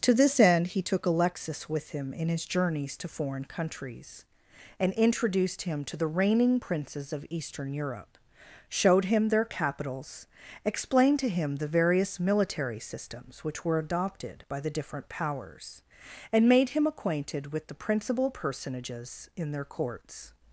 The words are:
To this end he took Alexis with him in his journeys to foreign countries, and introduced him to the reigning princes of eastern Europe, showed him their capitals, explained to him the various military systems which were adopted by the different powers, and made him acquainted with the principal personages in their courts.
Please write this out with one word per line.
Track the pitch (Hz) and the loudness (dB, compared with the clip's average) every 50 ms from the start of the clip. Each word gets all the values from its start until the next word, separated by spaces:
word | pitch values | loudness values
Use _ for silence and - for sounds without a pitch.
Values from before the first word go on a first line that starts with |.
To | - - 240 | 4 4 6
this | 226 277 - - - | 6 4 4 6 6
end | 226 180 175 165 170 | 8 8 8 4 2
he | 180 - 196 | 0 -2 -4
took | 180 - 196 185 - | -2 0 -2 0 2
Alexis | 185 165 165 175 180 - - - - 151 - - - | 2 2 2 2 0 0 -6 -10 -10 -10 -10 -6 -4
with | 156 151 - - | -4 -4 -4 -4
him | - 147 139 135 | -8 -6 -6 -6
in | - - 160 | -6 -4 -2
his | 165 170 165 - | -2 -2 -4 -4
journeys | - - 185 185 175 160 147 143 143 - | -2 0 0 0 0 0 -2 -4 -6 -8
to | - - | -10 -10
foreign | 156 - - 147 139 135 135 135 | -10 -6 -6 -4 -4 -4 -6 -8
countries, | - - - 160 160 - - 139 131 117 127 139 - - - - _ _ _ _ _ - - - - - _ | -8 -6 -6 -6 -6 -6 -10 -10 -10 -10 -14 -16 -18 -20 -20 -20 _ _ _ _ _ -20 -20 -20 -20 -4 _
and | 190 185 - | 0 0 4
introduced | - 226 233 226 - 240 214 180 190 185 180 - - - | 4 4 4 4 2 0 0 2 2 0 0 -2 -6 -6
him | 180 156 147 143 | -4 -4 -4 -6
to | - - | -8 -4
the | 151 165 | -2 -2
reigning | 156 156 180 190 202 220 233 247 247 254 | 0 2 2 2 4 4 4 4 4 2
princes | 247 - - 180 151 143 - - 147 139 - | 0 0 -2 -4 -4 -4 -6 -8 -10 -6 -6
of | 156 143 147 - | -8 -8 -6 -6
eastern | 165 165 147 - - - 139 135 143 | -6 -6 -6 -6 -8 -8 -6 -6 -4
Europe, | 147 147 139 120 104 - _ _ - _ _ _ - - - - - - _ | -4 -4 -6 -6 -8 -12 _ _ -20 _ _ _ -20 -20 -20 -20 -20 -16 _
showed | - - - 196 180 190 190 | -4 4 6 6 6 6 6
him | 180 226 214 220 | 4 2 2 4
their | 220 214 214 226 | 4 2 2 0
capitals, | 226 - - 165 143 135 - 147 139 127 135 147 - - - - _ _ - - - - - _ | 0 -4 -2 -2 -2 -2 -4 -6 -6 -6 -8 -10 -12 -16 -18 -18 _ _ -20 -20 -20 -20 -4 _
explained | 214 208 - - - 262 262 254 277 294 277 | -4 -4 -4 -4 2 4 6 6 6 4 2
to | 277 240 | 2 0
him | 175 175 160 143 143 | 0 0 0 0 -2
the | 139 151 | -4 -4
various | 147 160 170 165 170 180 185 196 - - | 0 2 4 4 6 4 4 2 0 -2
military | - 175 185 208 208 196 - - - 139 123 113 110 | -2 0 2 2 2 2 0 -2 -4 -4 -4 -4 -8
systems | - - - 127 - - - 120 - - - - - | -10 -10 -10 -12 -10 -12 -14 -14 -14 -18 -20 -8 -8
which | 156 147 - - | -6 -6 -4 -2
were | 170 160 160 | 0 0 0
adopted | 156 151 175 175 185 196 - - - 104 82 - - | 0 -2 -2 -2 -2 -4 -6 -8 -12 -12 -12 -14 -10
by | _ 139 139 | _ -8 -4
the | 139 156 | -4 -4
different | 151 160 139 - - 143 - _ | -4 -4 -6 -4 -10 -12 -10 _
powers, | - - 175 147 143 131 101 82 - - - - - - _ _ - - - - - - - - | -8 -4 -4 -4 -4 -6 -8 -12 -16 -18 -18 -18 -18 -20 _ _ -20 -20 -20 -20 -18 -18 -6 2
and | - 226 226 | 4 6 8
made | 240 247 254 269 254 | 8 8 6 6 4
him | - 302 302 | 2 2 2
acquainted | 302 302 - - 196 156 147 143 - - 143 143 143 | 2 0 -2 -4 -2 -2 -2 -4 -4 -6 -6 -6 -4
with | 151 156 - | -6 -6 -6
the | - 143 | -6 -16
principal | _ - - 214 214 - - 240 247 262 269 | _ -2 0 0 0 0 0 0 0 0 0
personages | 262 - - 143 131 - - 143 131 127 127 - 123 117 120 - - - - - _ | -2 -2 -4 -4 -4 -4 -8 -6 -6 -6 -6 -8 -10 -10 -10 -14 -14 -16 -18 -14 _
in | - 165 147 | -6 -4 -4
their | 147 143 139 | -4 -4 -6
courts. | - - - 151 120 113 - _ - - - - - - _ _ - | -8 -4 -2 -2 -2 -2 -8 _ -18 -18 -18 -18 -18 -20 _ _ -20